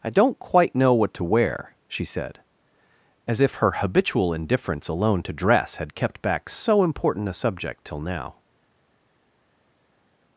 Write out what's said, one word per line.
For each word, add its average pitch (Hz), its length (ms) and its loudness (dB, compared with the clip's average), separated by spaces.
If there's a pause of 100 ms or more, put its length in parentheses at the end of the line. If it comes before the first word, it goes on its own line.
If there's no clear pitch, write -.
"I 113 60 -6
don't 208 300 2
quite - 360 2
know 127 180 6
what 110 220 2
to - 80 -4
wear," 95 520 0 (120)
she - 180 -6
said, - 340 -8 (880)
as 117 140 0
if 135 160 2
her 101 160 4
habitual 95 640 0
indifference 80 540 -4
alone 90 360 0
to - 100 -8
dress 90 420 2
had 78 180 -8
kept - 280 -6
back 87 280 -4
so 208 340 0
important 147 440 -2
a 92 60 -4
subject 85 500 -4
till 76 160 -10
now. 80 400 -8 (2000)